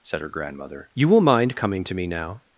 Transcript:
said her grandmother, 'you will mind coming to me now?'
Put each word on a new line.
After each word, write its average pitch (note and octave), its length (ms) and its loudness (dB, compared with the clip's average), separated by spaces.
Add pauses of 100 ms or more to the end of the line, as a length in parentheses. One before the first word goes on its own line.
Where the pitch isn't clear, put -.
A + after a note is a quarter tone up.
said D#2 200 -8
her D#2 80 -10
grandmother, C#2+ 640 -10
'you C#3+ 160 2
will A3 120 6
mind B2 340 4
coming G2 280 -2
to F#2 120 -4
me F2+ 120 -4
now?' E2+ 340 -6 (160)